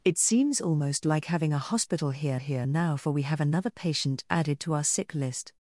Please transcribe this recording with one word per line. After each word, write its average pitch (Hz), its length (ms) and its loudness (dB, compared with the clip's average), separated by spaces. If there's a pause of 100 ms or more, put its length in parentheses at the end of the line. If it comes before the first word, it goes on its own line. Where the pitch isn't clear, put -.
It 175 140 4
seems 269 420 4
almost 143 460 0
like 156 200 4
having 160 280 0
a 143 60 2
hospital 196 500 -2
here 135 300 -2
here 131 320 -2
now, 156 320 0
for 147 160 -2
we 143 100 0
have 147 160 -2
another 160 320 0
patient 143 580 -2
added 147 320 0
to 160 120 -4
our 147 100 0
sick - 320 -2
list. 135 380 -6 (220)